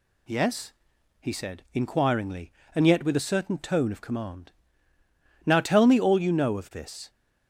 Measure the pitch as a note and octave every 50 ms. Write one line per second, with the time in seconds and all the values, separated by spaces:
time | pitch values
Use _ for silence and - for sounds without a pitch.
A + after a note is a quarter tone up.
0 | _ _ _ _ _ - A2+ A#2 D#3+ A#3+ A#3+ - - - _ _ _ _ _ _
1 | _ _ _ _ _ B2 A2 - - G2 F2+ F2 _ _ _ B2 B2 - - E3
2 | C#3 C3+ B2 A2+ G2+ F#2+ F#2 F2 F2 - _ _ _ _ - D#3+ D#3 D#3+ E3+ E3+
3 | C#3 D#3 C#3+ D3 - - G3 F#3+ F#3+ - F#3+ D3+ - - F#3 E3+ C3+ G#2+ G2+ -
4 | - - A#2+ A#2 A2 F#2+ F2+ F#2 F2 - _ _ _ _ _ _ _ _ _ _
5 | _ _ _ _ _ _ _ _ _ D#3 D#3+ E3 D#3+ - E3+ G#3 A3+ B3 C4 A#3
6 | F#3 F#3+ G3 F#3+ F3 F3+ F3 D#3 C#3+ A#2+ G#2 G2 F#2 - - F2 D2+ - - -
7 | - - _ _ _ _ _ _ _